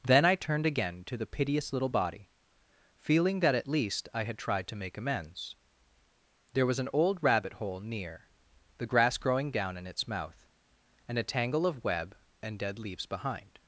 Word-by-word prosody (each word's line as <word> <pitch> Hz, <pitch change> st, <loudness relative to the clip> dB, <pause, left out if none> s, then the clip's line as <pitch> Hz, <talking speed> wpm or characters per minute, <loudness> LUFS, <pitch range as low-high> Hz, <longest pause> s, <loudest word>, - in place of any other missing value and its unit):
"Then 130 Hz, +4 st, +8 dB
I 180 Hz, +2 st, +8 dB
turned 155 Hz, -3 st, -1 dB
again 90 Hz, -, 0 dB
to 125 Hz, -, -6 dB
the 110 Hz, -, -4 dB
piteous 145 Hz, 0 st, -1 dB
little 130 Hz, -1 st, 0 dB
body, 90 Hz, -4 st, -1 dB, 0.7 s
feeling 175 Hz, +5 st, +3 dB
that 160 Hz, -6 st, +6 dB
at 125 Hz, -, -1 dB
least 140 Hz, -9 st, 0 dB
I 115 Hz, -1 st, -1 dB
had 110 Hz, 0 st, -6 dB
tried 95 Hz, -2 st, -1 dB
to 110 Hz, -, -6 dB
make 95 Hz, -2 st, -8 dB
amends. 95 Hz, -, -4 dB, 1.0 s
There 130 Hz, -1 st, +4 dB
was 130 Hz, +1 st, +1 dB
an 130 Hz, -, -1 dB
old 175 Hz, +3 st, +3 dB
rabbit 115 Hz, -6 st, +4 dB
hole 95 Hz, -3 st, -6 dB
near, 100 Hz, -7 st, -8 dB, 0.5 s
the -, -, -5 dB
grass 120 Hz, +1 st, +5 dB
growing 135 Hz, +2 st, +1 dB
down 95 Hz, -6 st, -2 dB
in 90 Hz, +1 st, -10 dB
its 90 Hz, -, -3 dB
mouth, -, -, -7 dB, 0.6 s
and 120 Hz, 0 st, -2 dB
a -, -, +2 dB
tangle 130 Hz, +9 st, +1 dB
of 145 Hz, -10 st, -2 dB
web 85 Hz, +3 st, -2 dB, 0.2 s
and 110 Hz, -1 st, -7 dB
dead 100 Hz, +1 st, -4 dB
leaves 105 Hz, -5 st, -7 dB
behind. -, -, -6 dB
120 Hz, 185 wpm, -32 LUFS, 100-140 Hz, 1.0 s, Then